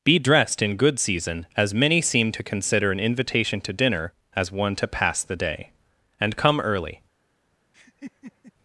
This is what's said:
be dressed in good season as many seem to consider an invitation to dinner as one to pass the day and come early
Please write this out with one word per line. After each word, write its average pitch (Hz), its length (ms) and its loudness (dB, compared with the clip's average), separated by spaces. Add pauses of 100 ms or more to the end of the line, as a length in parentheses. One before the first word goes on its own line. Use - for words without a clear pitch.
be 160 140 6
dressed 139 460 2
in 104 140 0
good 131 220 2
season 85 460 -4 (100)
as 104 200 2
many 151 260 4
seem 117 300 2
to - 100 -8
consider 101 500 0
an 95 80 -2
invitation 113 600 -2
to - 120 -8
dinner 95 400 -2 (220)
as 90 160 -2
one 101 260 -2
to - 100 -2
pass - 360 -2
the 95 120 -6
day 85 380 -6 (500)
and 107 160 -2
come 151 240 4
early 95 400 -4 (1600)